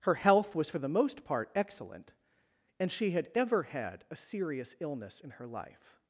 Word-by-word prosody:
Her 180 -3 +4
health 200 +1 +6
was 155 -1 0
for 155 - -4
the 135 - -3
most 260 - +2
part - - -2
excellent, 200 0 -4 0.7
and 185 -1 0
she 210 -4 +1
had 170 -3 -1
ever 245 -1 +4
had - - -7
a - - -11
serious 155 - -6
illness 140 - -7
in 140 - -16
her 120 - -14
life. 120 - -13
180 Hz, 185 wpm, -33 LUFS, 145-205 Hz, 0.7 s, health